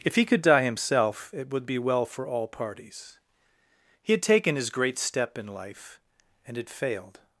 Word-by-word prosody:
If - - -1
he 235 0 +6
could 235 -2 +3
die 155 -5 +7
himself 110 -3 0
it 135 -1 -10
would 135 -2 -4
be 130 -1 -3
well 125 0 +1
for 130 +3 -10
all 115 -2 -3
parties. - - -11 0.8
He 220 - +1
had 220 - +1
taken 215 -7 +5
his 125 -5 -3
great 130 0 -1
step 125 -1 -2
in 115 - -9
life 100 -1 -14 0.5
and 120 - -12
had 120 - -8
failed. - - -7
130 Hz, 185 wpm, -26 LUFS, 120-140 Hz, 0.8 s, die